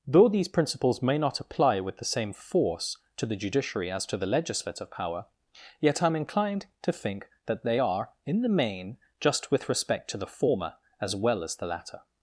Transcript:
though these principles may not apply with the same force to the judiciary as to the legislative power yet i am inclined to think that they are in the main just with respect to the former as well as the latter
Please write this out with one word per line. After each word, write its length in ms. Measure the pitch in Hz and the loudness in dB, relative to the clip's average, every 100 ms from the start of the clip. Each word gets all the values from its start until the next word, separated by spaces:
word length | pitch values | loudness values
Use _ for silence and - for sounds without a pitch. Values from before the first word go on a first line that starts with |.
| - | 6
though 200 | 156 214 | 8 8
these 200 | 202 170 | 6 2
principles 540 | - 151 - 131 117 | 0 0 2 0 2
may 160 | 127 147 | 2 2
not 220 | 147 - | 0 -4
apply 400 | - - 143 98 | -8 2 4 4
with 180 | 95 - | -2 -6
the 80 | |
same 280 | - 131 104 | -4 -2 -4
force 640 | - - 180 110 85 - - _ - | -8 -2 2 2 0 -6 -8 _ -6
to 80 | |
the 100 | 117 | -4
judiciary 560 | 104 101 135 131 107 87 | -2 0 -2 -2 -4 -4
as 140 | 95 - | -4 -4
to 100 | 101 | -4
the 80 | |
legislative 640 | 95 131 165 104 - - 92 | 0 0 0 -6 -6 -10 -12
power 360 | - 87 85 - _ _ - - _ | -6 -6 -6 -10 _ _ -20 -20 _
yet 220 | 151 147 | 2 4
i 60 | 170 | 0
am 80 | |
inclined 500 | 160 151 208 208 202 - _ | 0 -2 -2 -2 -4 -8 _
to 100 | - | -6
think 360 | - 107 98 - _ | -4 -6 -6 -12 _
that 180 | - 110 | -6 -4
they 180 | 120 120 | 0 2
are 320 | 120 92 117 _ | 2 0 -4 _
in 160 | - 196 | -2 0
the 80 | 240 | 2
main 480 | 190 117 95 92 120 _ _ | 2 2 -4 -10 -14 _ _
just 320 | 147 - - | 0 0 0
with 180 | 135 - | -2 0
respect 400 | 123 - 107 - | -4 0 -4 -2
to 60 | 104 | -8
the 100 | 95 | -8
former 480 | - 160 110 82 - _ _ | 0 0 2 -2 -10 _ _
as 140 | 98 | -6
well 280 | 98 113 107 | 0 0 0
as 140 | 82 - | -4 -6
the 100 | 90 | -6
latter 340 | 87 - - _ _ | -6 -8 -18 _ _